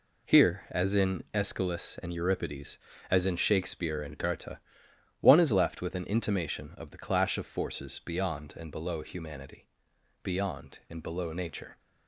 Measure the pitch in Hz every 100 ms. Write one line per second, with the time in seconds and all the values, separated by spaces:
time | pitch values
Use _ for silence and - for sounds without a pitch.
0 | _ _ - 156 95 95 - 90 98 101
1 | 95 92 - 104 101 - 92 87 - -
2 | 87 85 87 95 82 71 69 - - -
3 | - 92 92 87 - 101 - - 80 76
4 | 73 73 87 87 - - _ - - _
5 | _ _ 120 160 156 101 85 - 87 92
6 | 90 110 - 98 82 - 76 82 76 -
7 | - 92 107 - 90 - 76 - 69 -
8 | - 85 95 76 76 - 80 78 85 82
9 | 76 87 80 71 71 - _ _ _ _
10 | _ _ 95 90 95 69 69 - _ 82
11 | 82 85 85 82 87 - - - _ _